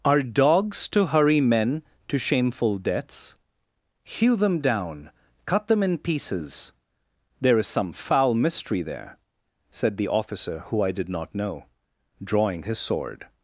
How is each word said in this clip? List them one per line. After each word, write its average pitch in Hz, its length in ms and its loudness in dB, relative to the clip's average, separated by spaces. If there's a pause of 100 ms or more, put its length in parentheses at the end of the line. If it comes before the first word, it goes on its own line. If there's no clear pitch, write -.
'Are 143 180 4
dogs 147 680 2
to 202 180 2
hurry 151 320 4
men 120 440 2 (240)
to 143 100 -2
shameful 123 640 0
deaths? - 580 -6 (680)
Hew 240 320 2
them 190 240 2
down, 92 520 -2 (340)
cut 208 220 0
them 214 160 2
in 180 160 0
pieces.' 95 720 -4 (680)
'There 123 200 4
is 104 80 0
some 95 260 -2
foul 135 400 0
mystery 113 480 -2
there!' 71 380 -8 (520)
said 104 280 -2
the 101 100 0
officer 98 600 -4
who 107 140 0
I 95 100 0
did 90 160 -4
not 82 260 -6
know, 98 320 -6 (560)
drawing 101 400 0
his 110 160 -4
sword. 69 500 -6 (160)